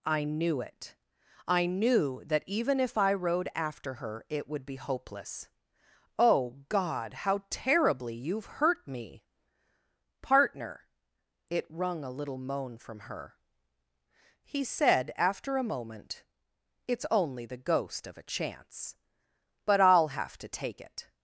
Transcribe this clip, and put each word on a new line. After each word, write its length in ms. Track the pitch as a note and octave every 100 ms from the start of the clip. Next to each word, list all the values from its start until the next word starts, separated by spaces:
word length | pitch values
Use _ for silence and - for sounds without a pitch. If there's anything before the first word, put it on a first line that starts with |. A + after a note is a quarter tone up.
I 200 | D#3+ D#3
knew 380 | D3 D3+ E3+ C#3
it. 340 | A2 _ - _ _ _ _ - -
I 180 | F3+
knew 580 | F3 F#3 A3+ A#3+ C#3+ B2+
that 180 | C#3+ D3+ -
even 320 | G3+ A#3 C4+
if 180 | B3+ A3
I 160 | G3
rode 360 | G3+ F3 F3 F3
after 420 | - D#3 - C#3
her 300 | A#2+ A#2 A2 -
it 180 | D3+ -
would 180 | D3
be 120 | C3+ C3
hopeless. 720 | - B2+ - G2+ - - - _ _ _ _ _ _ -
Oh, 480 | A#3+ D#3+ B2 C3+ C#3
God, 440 | G3+ F3 B2+ A2+
how 300 | - - G3+ _
terribly 680 | - B3+ E4 C4 C3 B2
you've 420 | A#2 C#3 G#3+ - -
hurt 300 | D#4 E4+ -
me, 360 | C3 G#2 - _ _ _ _ _ _ _ _ _ _
partner!" 640 | - C4+ C4+ C#3+ A2+ D2+ _ _ _ _ _ _ _
It 180 | E3+ -
wrung 340 | D#3+ F3+ E3+
a 80 | C3+
little 280 | C3 C#3+ C3
moan 400 | C3 C#3 C3 A2+
from 220 | - G#2+
her. 360 | A#2 G2 C#2+ _ _ _ _ _ _ _ _ _ _ _
He 220 | _ C#4
said 480 | C4 - C#4 D3 C3+
after 420 | - F3 G3 - C4+
a 120 | A#3+
moment: 560 | C3+ A2+ A2 - - _ _ _ _ _ _ -
"It's 180 | A#3+ -
only 340 | G#3+ D#3 B2
the 160 | A#2 B2+
ghost 460 | C3 D#3 F#2 - -
of 100 | E2
a 60 |
chance, 720 | - - D3+ F2+ - - - - _ _ _ _ _ _
but 140 | - G3+
I'll 280 | F#3 F3+ D#3
have 320 | C3+ E2+ -
to 80 | -
take 340 | - C3 -
it. 300 | F#2 - - _